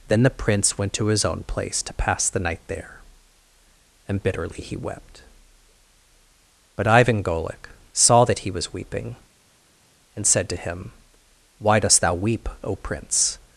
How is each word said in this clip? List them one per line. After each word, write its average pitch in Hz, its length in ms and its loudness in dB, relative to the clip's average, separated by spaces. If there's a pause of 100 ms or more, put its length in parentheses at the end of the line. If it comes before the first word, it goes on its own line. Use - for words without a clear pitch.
Then 110 160 4
the 135 60 6
prince - 480 0
went 101 160 -2
to 107 140 -2
his 107 180 2
own 92 220 -4
place - 360 -4
to - 100 -10
pass - 360 0
the 98 100 -2
night 87 280 -4
there, - 360 -12 (1040)
and 101 160 -4
bitterly - 380 -4
he - 160 -10
wept. - 480 -12 (1500)
But 101 120 0
Ivan 113 360 6
Golik - 460 -4 (220)
saw 120 340 6
that 110 140 0
he 98 120 -6
was 90 220 -6
weeping, 104 440 -8 (960)
and 104 120 -8
said 98 220 0
to 90 60 -6
him," 90 360 -10 (680)
Why 107 200 4
dost 98 220 2
thou 87 120 2
weep, 101 360 -2 (140)
O 107 120 -4
prince - 640 -4 (180)